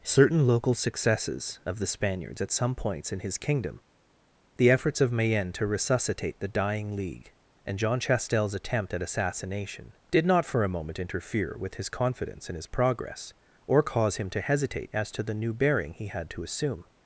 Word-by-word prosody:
Certain 140 +1 +7
local 120 +1 +4
successes 115 - 0
of - - -5
the - - -2
Spaniards 95 -4 -2
at 95 - -3
some 120 0 +2
points 100 - -5
in 95 - -4
his 95 0 -3
kingdom, 145 -5 -2 0.8
the 125 0 +8
efforts 135 +4 +3
of 135 -4 +5
Mayenne 110 -6 +1
to 105 - -1
resuscitate 110 +4 0
the 100 - -4
dying 105 +1 -2
League, 90 -11 -8 0.3
and 100 - -4
John 115 +4 +1
Chastel's 115 -4 +1
attempt 100 +1 -3
at - - -3
assassination 100 +1 -4 0.2
did 165 - +5
not 180 -2 +6
for 120 -7 +1
a 95 -3 -1
moment 80 +1 -7
interfere 90 -1 -3
with 95 0 -7
his 95 - -4
confidence 125 0 -3
in - - -6
his 80 0 -8
progress, 125 +2 -1 0.3
or 145 +4 +6
cause 110 -8 +1
him 95 -4 -5
to - - -2
hesitate 140 -3 -1
as 105 0 -2
to - - -4
the 110 0 -4
new 115 +1 -2
bearing 140 +4 +2
he 110 - -9
had 100 - -7
to - - -8
assume. - - -3
110 Hz, 185 wpm, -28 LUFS, 100-125 Hz, 0.8 s, the